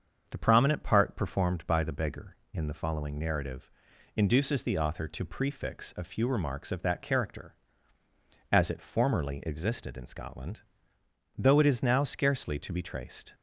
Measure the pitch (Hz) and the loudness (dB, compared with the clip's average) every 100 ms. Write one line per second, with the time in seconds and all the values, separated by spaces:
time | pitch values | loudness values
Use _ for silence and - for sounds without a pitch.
0 | _ _ _ - - 113 139 151 - 104 | _ _ _ -2 6 6 6 0 4 4
1 | - - 98 - 90 90 - 82 80 78 | 4 0 -2 2 2 0 2 2 2 -2
2 | 78 - - - _ 85 76 73 82 78 | -4 -4 -14 -18 _ -4 -2 -2 -2 -2
3 | 73 73 80 76 69 65 - _ _ _ | -4 -4 -2 -2 -4 -8 -12 _ _ _
4 | _ - 101 123 143 139 - 87 78 - | _ 0 4 4 4 0 0 0 0 -2
5 | 80 - 87 - 139 - 67 - - - | -8 -6 -8 -4 -6 -4 -8 -6 -6 -6
6 | 87 - 120 120 76 67 - 92 92 87 | -8 -4 -2 0 -2 -4 -4 -2 -2 -2
7 | - 131 104 - 85 _ _ _ _ _ | -2 -2 -2 -10 -16 _ _ _ _ _
8 | _ _ _ - _ 98 87 - - 110 | _ _ _ -20 _ 4 4 -2 -4 0
9 | 131 104 71 69 - 76 90 120 - 65 | 2 2 0 -4 -6 -2 -2 -2 -6 -10
10 | 62 - 62 - 71 107 _ _ _ _ | -10 -10 -10 -8 -8 -10 _ _ _ _
11 | _ _ _ - 120 147 143 123 120 131 | _ _ _ 2 4 6 6 4 2 2
12 | 143 - 139 139 - 73 - 87 - 65 | 2 2 0 0 -2 -4 -2 -6 -4 -8
13 | 60 - - _ | -8 -12 -12 _